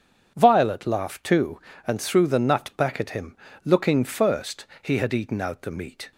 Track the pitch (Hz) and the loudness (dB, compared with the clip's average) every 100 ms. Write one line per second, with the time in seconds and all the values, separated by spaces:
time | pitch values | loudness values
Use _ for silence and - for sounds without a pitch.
0 | _ _ _ - 233 214 117 95 - 110 | _ _ _ 4 6 6 2 0 -4 -2
1 | 95 - - 170 87 82 - - - - | -4 -10 0 0 0 -6 -18 -10 -6 -6
2 | - 185 170 131 123 147 - - 139 - | 0 2 4 2 2 0 -2 -4 -4 -4
3 | 110 110 80 _ - - 143 180 - 143 | -8 -8 -12 _ -20 -14 0 0 2 0
4 | 123 - 214 90 - - - - - 135 | -2 0 0 0 -8 -16 -20 -16 -6 -4
5 | 120 120 107 104 92 87 - 85 82 - | -2 -4 -4 -6 -6 -8 -12 -12 -12 -14
6 | - | -20